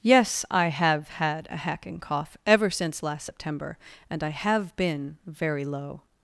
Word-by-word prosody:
Yes, 245 -2 +7
I 175 -2 +4
have 155 -1 +3
had 155 0 -2
a - - -6
hacking 85 - -6
cough 145 +1 -4
ever 210 -1 +7
since 165 -3 -2
last 150 -1 -5
September, 150 -2 -8 0.3
and 160 -1 -5
I 155 - -1
have 200 +4 0
been 150 -5 -2
very 155 -4 -3
low. 140 0 -8
155 Hz, 165 wpm, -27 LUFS, 150-180 Hz, 0.3 s, Yes